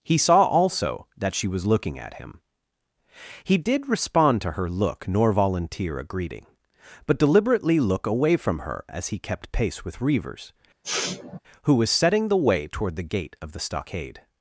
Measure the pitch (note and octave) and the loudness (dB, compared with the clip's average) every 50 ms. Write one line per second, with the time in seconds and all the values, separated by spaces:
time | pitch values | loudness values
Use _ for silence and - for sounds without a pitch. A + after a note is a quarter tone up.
0 | _ - E3+ D#3 - - E3+ F#3+ F#3 - - E3 F3+ F#3 - - - C#2+ A#1 G1+ | _ 2 2 2 4 6 6 6 6 4 4 2 2 2 0 -2 -4 -4 -4 -6
1 | - _ _ - - F#2+ - - - G2 F#2 F#2 E2+ G#2 A2 G#2+ - F#2 C#2 B1+ | -12 _ _ -4 -4 -4 -2 -2 -4 -2 -2 -2 2 2 2 2 2 -4 -8 -8
2 | A#1 G1+ - - - - - - _ _ _ _ _ _ _ _ _ _ _ _ | -12 -14 -14 -14 -16 -16 -18 -20 _ _ _ _ _ _ _ _ _ _ _ _
3 | _ _ _ - - - - - - - F#3+ F3+ D3+ A3 C4 C#4+ C#4 C#4 A#3 - | _ _ _ -20 -20 -18 -20 -14 0 2 2 2 4 0 0 0 0 -2 -2 -2
4 | - - - E3 D#3 D3 B2 G2+ - F2+ D#2+ - F2+ F2 F2 F#2 G#2 F2 - _ | -2 0 4 4 6 6 4 2 0 -2 -2 -2 -4 -2 0 0 0 0 -2 _
5 | - G2 F#2 G#2 A2+ A2+ G2+ G2+ G2 G2 F#2 F2+ E2+ - - - F#2+ E2 D2+ C2 | -6 -2 2 4 4 4 4 4 2 2 2 -2 -4 -6 -6 -6 -6 -6 -4 -6
6 | C#2 - - F#2 F2+ D#2 - G#1+ - _ _ _ _ _ _ _ _ - - - | -8 -6 -6 -6 -6 -6 -8 -14 -16 _ _ _ _ _ _ _ _ -20 -20 -14
7 | - - C#3+ - D#3 C#3+ D#3 G#3 G#3 B3 B3+ G#3+ - D#3 E3 D#3+ B2+ F#2+ F#2 F#2 | -2 -2 2 2 4 6 6 4 6 4 0 2 2 2 2 4 4 2 0 0
8 | - A2 G#2 B2 C#3+ D#3 E3+ D#3 - A#2 E2+ D#2 - D#2+ A1+ G1+ - - - E2+ | 0 -2 0 2 2 2 2 2 0 -2 -2 -2 -4 -6 -8 -8 -10 -10 -10 -10
9 | - - - F2+ - - B2+ - - - - - A#2+ F#2 - - - F2+ - - | -8 -6 -8 -8 -6 -8 -8 -8 -8 -4 -2 0 0 -2 -4 -8 -12 -12 -8 -4
10 | A#2 C#3+ D3+ A2 C#2+ C2 - - - - _ _ _ _ _ _ _ - - - | -2 0 0 0 -2 -6 -12 -14 -18 -20 _ _ _ _ _ _ _ -6 -4 -4
11 | - - - - - - - - _ - - _ _ - C#3+ A#2 A2+ G#2+ - - | -4 -6 -8 -10 -14 -16 -16 -18 _ -20 -20 _ _ 2 4 4 4 2 2 2
12 | E3 E3+ G3+ G#3+ A3 G#3+ G3+ F#3+ D3+ A#2 F#2+ E2 D2 D#2 - - A2 F#2 D#2+ F2+ | 2 2 2 2 2 2 0 2 4 2 2 2 -2 -6 -6 -4 -4 -4 -4 -6
13 | F2 D#2 - G2 D#2+ - - _ - D#2 D#2 F2 - - - D2 - - - F2 | -6 -4 -4 -4 -4 -6 -12 _ -16 -14 -10 -10 -8 -6 -6 -6 -6 -6 -10 -8
14 | D2 B1 - - _ _ _ _ | -8 -10 -14 -18 _ _ _ _